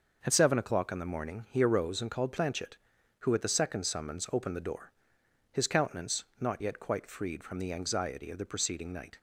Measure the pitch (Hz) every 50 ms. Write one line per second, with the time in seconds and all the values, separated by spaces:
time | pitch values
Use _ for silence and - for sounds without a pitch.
0 | _ _ _ _ - 147 - - 165 139 131 120 107 - 117 95 90 - 95 90
1 | 85 90 85 80 78 80 90 113 113 - - 127 127 120 113 101 82 82 98 92
2 | 117 113 - 123 127 131 - - 170 147 127 - - - - _ _ _ _ _
3 | _ _ _ _ - 131 117 110 - 101 - - 156 - - 107 87 - - 85
4 | 76 76 76 87 - - - 123 - 98 87 85 85 90 76 - - - _ _
5 | _ _ _ _ _ _ _ _ _ _ _ 139 127 - - 160 143 - - 90
6 | 85 - - - - _ _ _ 123 123 101 - 101 104 - - - - 110 98
7 | - - - - 101 92 80 67 - - 98 92 92 92 87 85 90 - - 98
8 | 90 80 65 69 73 76 85 92 101 - - - - - 90 80 82 87 90 85
9 | 67 - - -